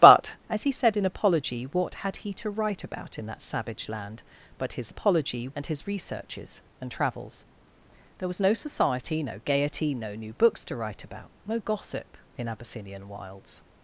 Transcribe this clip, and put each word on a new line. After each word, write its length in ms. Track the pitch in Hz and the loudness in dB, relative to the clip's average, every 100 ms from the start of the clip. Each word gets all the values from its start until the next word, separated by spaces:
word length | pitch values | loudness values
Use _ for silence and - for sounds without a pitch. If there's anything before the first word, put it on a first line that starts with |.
But, 360 | 156 123 - - - | 12 12 6 -14 -6
as 140 | 208 | 0
he 80 | 277 | 2
said 260 | - 233 208 | 4 4 2
in 80 | |
apology, 580 | 190 - 202 165 - 120 135 | -2 2 2 2 0 -6 -2
what 220 | 185 180 | -2 -2
had 220 | - 196 - | -4 -6 -6
he 160 | 208 | -8
to 160 | 196 214 | -8 -6
write 340 | 208 214 202 | -4 -4 -4
about 360 | - - - - | -8 -10 -10 -10
in 80 | 107 | -10
that 160 | - | 0
savage 440 | - 135 113 113 - | 0 0 -4 -8 -6
land, 360 | 110 101 110 - - - - | -6 -8 -12 -18 -20 -20 -6
but 160 | 131 | -6
his 200 | - 117 | -4 -6
apology, 580 | - 208 170 147 120 123 | 0 2 2 0 -6 -6
and 120 | 147 143 | -8 -6
his 180 | 151 | -6
researches, 800 | - 202 - 110 - - - - _ _ | -4 -2 -2 -2 -8 -10 -8 -10 _ _
and 100 | 127 | -12
travels? 540 | - 143 117 110 - - - _ _ - - - - | -2 -2 -2 -12 -14 -18 -20 _ _ -20 -20 -20 -8
There 100 | 185 | -4
was 140 | 180 | 2
no 140 | 196 | 4
society, 680 | 226 285 - 160 127 - 160 | 4 2 2 2 2 -2 -2
no 200 | 139 101 | -2 -6
gaiety, 480 | 143 143 147 - 151 | 0 2 2 0 -2
no 220 | 131 110 | -2 -6
new 180 | 107 110 | -8 -10
books 320 | 110 117 - | 2 2 2
to 100 | - | -6
write 280 | 117 110 - | -4 -6 -6
about, 260 | - - - - - | -12 -14 -16 -16 -6
no 120 | 226 | -4
gossip 580 | 214 214 - 127 - - - | -2 -4 -4 -8 -10 -20 -16
in 140 | - 117 | -8 -6
Abyssinian 580 | 113 120 113 98 98 98 | -4 -6 -6 -8 -12 -12
wilds. 580 | 101 95 98 - - - _ | -12 -12 -14 -10 -10 -10 _